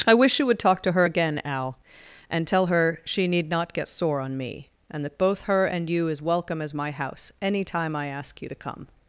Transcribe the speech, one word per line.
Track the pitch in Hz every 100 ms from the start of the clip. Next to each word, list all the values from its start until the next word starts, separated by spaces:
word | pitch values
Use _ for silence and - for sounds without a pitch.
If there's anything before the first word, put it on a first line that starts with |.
| -
I |
wish | 233 262 -
you |
would | 269 233
talk | 196 185
to | 185
her | 180
again | 175 165 160 151
Al | 147 135 131 131 _ - - - -
and | 165 165
tell | 190 180
her | 170 165 165
she | - - 180
need | 175 156
not | 165 170
get | - -
sore | - 170 139
on | 135 135
me | 123 - - _ _
and | 151
that | 143 -
both | 190 196
her | - 196 190
and | 175 170
you | 170 165
is | 147
welcome | 151 170 170 160
as | 151
my | 147 147
house | 139 135 - - _
any | 196 202
time | 185 170 160 151
I | 143
ask | 139 139 -
you | 135
to | 135
come. | 131 - 131 _